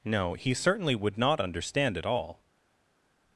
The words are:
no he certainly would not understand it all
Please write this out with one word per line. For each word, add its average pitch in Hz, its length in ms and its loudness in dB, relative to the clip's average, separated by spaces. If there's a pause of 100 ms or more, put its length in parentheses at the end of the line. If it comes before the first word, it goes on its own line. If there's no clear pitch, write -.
no 98 300 0
he - 200 -2
certainly 175 420 2
would 101 220 0
not 139 220 2
understand 92 580 -2
it 80 80 -6
all 95 360 -4 (960)